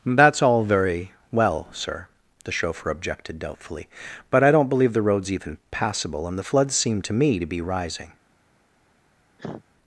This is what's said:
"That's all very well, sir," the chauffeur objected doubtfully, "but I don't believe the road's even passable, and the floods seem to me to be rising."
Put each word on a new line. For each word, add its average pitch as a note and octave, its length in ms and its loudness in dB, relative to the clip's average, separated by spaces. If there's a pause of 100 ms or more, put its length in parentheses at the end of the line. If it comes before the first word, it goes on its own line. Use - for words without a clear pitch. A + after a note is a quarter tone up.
"That's C#3 360 4
all A#2+ 220 4
very F#2+ 480 0 (200)
well, F#2+ 400 2
sir," - 360 -8 (360)
the - 80 -8
chauffeur - 380 -4
objected D#2+ 500 -8
doubtfully, D#2+ 480 -12 (420)
"but C3 140 4
I C#3+ 80 8
don't D3 180 4
believe C3 240 4
the A2+ 80 2
road's G2+ 300 0
even F2 260 -6 (120)
passable, E2+ 580 -6
and F2+ 100 -4
the F#2+ 60 -6
floods C#3 320 0
seem G#2+ 280 0
to - 100 -4
me B2+ 260 2
to E2+ 60 -2
be E2+ 160 -6
rising." E2+ 500 -6 (1700)